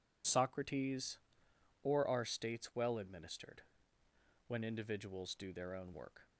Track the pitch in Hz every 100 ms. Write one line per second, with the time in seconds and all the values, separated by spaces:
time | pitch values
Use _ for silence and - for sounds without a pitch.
0 | _ _ - 131 127 - 143 139 135 131
1 | - - _ - _ _ _ _ 139 143
2 | - 123 113 - 113 113 - 123 120 113
3 | 95 92 80 - - - - _ _ _
4 | _ _ _ _ _ 120 110 113 110 104
5 | 98 95 92 - 95 87 90 92 90 80
6 | 58 - -